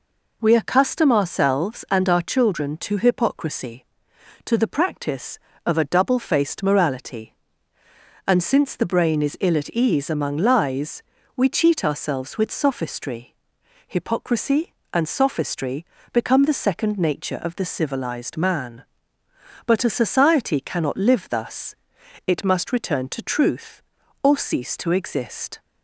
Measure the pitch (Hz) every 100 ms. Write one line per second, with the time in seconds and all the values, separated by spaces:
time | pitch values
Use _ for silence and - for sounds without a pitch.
0 | _ _ _ _ 220 233 - 254 269 -
1 | 294 226 180 - 143 131 190 - - 190
2 | 185 175 170 262 233 175 143 156 - 202
3 | 240 - 233 - 151 - 123 117 _ _
4 | _ _ - - - 220 185 - 240 -
5 | - 135 - - _ _ - 160 151 175
6 | 185 254 - 151 143 - 196 202 160 131
7 | - 117 110 _ _ _ _ _ _ _
8 | - - - 180 - 277 277 - 180 180
9 | 165 156 147 - 180 160 147 233 247 151
10 | 139 151 143 143 208 254 143 131 151 -
11 | _ _ _ - 262 - 330 320 156 143
12 | - 135 131 - 214 - 277 - 165 -
13 | - 117 123 _ _ _ _ _ _ 180
14 | - 226 - 233 - 285 339 _ _ 175
15 | 160 - 269 - 151 - 131 135 - _
16 | - 233 - 262 277 285 208 175 214 202
17 | 165 143 - 127 170 170 185 - 151 135
18 | 127 123 120 160 185 165 123 117 - _
19 | _ _ _ _ - - - 226 240 -
20 | 226 - 294 320 - 143 - 175 156 -
21 | 208 247 - 113 113 - - - _ _
22 | - - - 175 190 180 - 240 - 139
23 | 131 - - - 247 127 - - _ _
24 | _ _ 277 277 - 139 123 - 170 180
25 | 180 139 120 - - - _ _